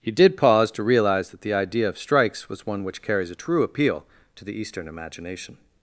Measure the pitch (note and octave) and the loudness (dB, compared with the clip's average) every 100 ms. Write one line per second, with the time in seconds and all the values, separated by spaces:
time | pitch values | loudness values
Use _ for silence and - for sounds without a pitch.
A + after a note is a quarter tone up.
0 | - A2 F#3 F#3+ C3+ A2 A2 - G#2+ B2 | -4 4 4 6 6 6 4 0 2 2
1 | G#2 F#2+ F#2 F#2+ G#2+ G2+ F#2+ A2+ G#2+ - | 4 0 -2 -10 -4 -2 -2 -2 -2 -4
2 | - C#3+ A2+ - - F#2+ - G2+ F#2+ - | 0 2 2 -2 -14 -12 -8 -6 -8 -10
3 | - G#2 F2 F2 - E3+ A2+ - C3+ D#2 | -4 -4 -4 -8 -4 -2 -2 0 0 -2
4 | - _ _ - F#2 G#2 G#2+ - D#2+ D#2+ | -10 _ _ -16 -12 -10 -10 -10 -12 -14
5 | D#2+ - E2+ F#2 - - _ _ | -14 -14 -12 -12 -14 -20 _ _